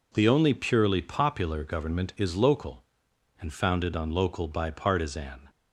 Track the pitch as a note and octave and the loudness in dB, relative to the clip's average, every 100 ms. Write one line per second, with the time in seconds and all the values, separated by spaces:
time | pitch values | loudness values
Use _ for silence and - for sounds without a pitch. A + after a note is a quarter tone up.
0 | _ - G#2+ C#3 D#3+ B2 - A#2 G#2 F#2+ | _ 2 4 6 4 2 2 2 4 2
1 | - - C#3+ B2+ E2+ D#2 D2+ E2 D#2+ E2+ | -2 0 0 0 -4 -4 -4 -4 -2 -2
2 | F2+ - G2 F2 C3 D3 C#2+ - _ _ | -4 -2 -2 2 2 2 -4 -14 _ _
3 | _ _ _ _ E2 - G2 F2+ F2+ E2+ | _ _ _ _ -12 -2 0 2 0 -2
4 | D#2+ E2+ F#2 - D#2+ E2 D#2+ D#2 G2+ F#2 | -2 0 -2 -2 -6 -4 -6 -2 0 0
5 | D#2+ D2+ C#2 C2 C#2+ _ _ | -2 -6 -10 -14 -20 _ _